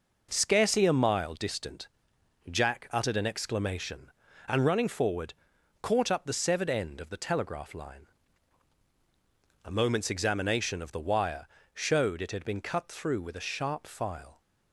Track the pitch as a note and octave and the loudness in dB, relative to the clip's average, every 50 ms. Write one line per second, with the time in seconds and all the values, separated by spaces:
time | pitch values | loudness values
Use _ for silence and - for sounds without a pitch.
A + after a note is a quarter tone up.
0 | _ _ _ _ _ _ - - - - G3+ G#3 A3 G3+ - G#3+ G3 F3 D3+ C3 | _ _ _ _ _ _ -2 -2 2 6 6 6 6 6 6 6 6 6 6 6
1 | B2 A2+ G#2+ G2 E2 D#2 E2+ - G#2+ G2+ - - - - C2 - - _ _ _ | 6 6 4 2 0 -4 -4 -4 -4 -4 -4 -6 -8 -10 -10 -12 -16 _ _ _
2 | _ _ _ _ _ _ _ _ _ F2+ F2 - A#2+ A#2 A#2+ - - - - A#2+ | _ _ _ _ _ _ _ _ _ -4 2 2 2 2 2 -2 -8 -4 -2 0
3 | A2 B2+ A2 G#2+ G2+ A2+ A2 - - - A#2 G#2 G2+ G2 F#2+ F2 - - D2+ C#2+ | 0 2 0 0 0 0 -2 -4 -6 -2 -2 -2 0 -2 -4 -4 -6 -8 -10 -12
4 | - - _ _ _ _ - - - - B2 C3+ C3 D3 F3 A3 A#3+ G#3+ - - | -14 -20 _ _ _ _ -20 -16 -6 -2 2 4 4 4 4 2 0 -2 0 0
5 | C3+ G#2+ F2 E2+ E2 D#2+ - _ _ _ _ _ _ _ _ _ - - G#3+ B3 | 0 0 0 -2 -6 -8 -12 _ _ _ _ _ _ _ _ _ -2 2 2 2
6 | A#3+ - F#3 D#3+ _ - C3+ - - - F3 F3+ F#3 D#3+ C3 A2 F#2 D#2 C#2+ - | 4 2 0 -2 _ -4 -4 -2 0 0 0 2 0 0 0 -2 -2 -4 -8 -10
7 | E2+ D#2+ G2+ - - - E3+ D#3 G#2+ - F2+ D2 D2 - - E2 D2 C#2 C2+ C#2 | -10 -10 -10 -10 -4 -2 0 -2 0 -4 -6 -10 -10 -10 -12 -12 -12 -12 -14 -18
8 | D2+ _ _ _ _ _ _ _ _ _ _ _ _ _ _ _ _ _ _ _ | -20 _ _ _ _ _ _ _ _ _ _ _ _ _ _ _ _ _ _ _
9 | _ _ _ _ _ _ _ _ _ _ _ _ _ - F#2+ G#2+ A#2 A#2+ A#2 A2 | _ _ _ _ _ _ _ _ _ _ _ _ _ -4 0 2 2 4 4 2
10 | G#2+ - G#2 F2 F#2+ G#2+ G#2 G2 F#2+ G2+ A2 A#2+ A2 - G2 F2 E2 E2 - E2 | 0 -2 -2 0 0 0 2 2 2 0 0 0 0 -4 -4 -6 -8 -6 -8 -6
11 | D2+ F#2 G#2 G#2+ G2 F2 D2+ C#2+ - _ - - _ _ _ - - - D#3 D3+ | 0 2 2 2 2 0 -2 -6 -12 _ -20 -20 _ _ _ -8 0 2 2 4
12 | C3+ G#2 E2+ E2 F#2 - - G2 - - G2+ G2 - - - F3 - - - - | 4 2 0 -2 -6 -6 -6 -6 -4 -4 -4 -4 -4 -4 -4 -4 -4 -6 -16 -8
13 | - D#3+ C#3 G#2 E2+ E2+ E2 F2+ - - - - C#3+ C#3 D3 D3 - - - - | -4 -2 -2 -2 -4 -6 -8 -8 -8 -8 -6 -4 -4 -4 -4 -6 -10 -16 -6 -4
14 | A#2 G#2 F2 D#2 - - - _ _ _ _ _ _ _ | -4 -4 -4 -8 -12 -18 -20 _ _ _ _ _ _ _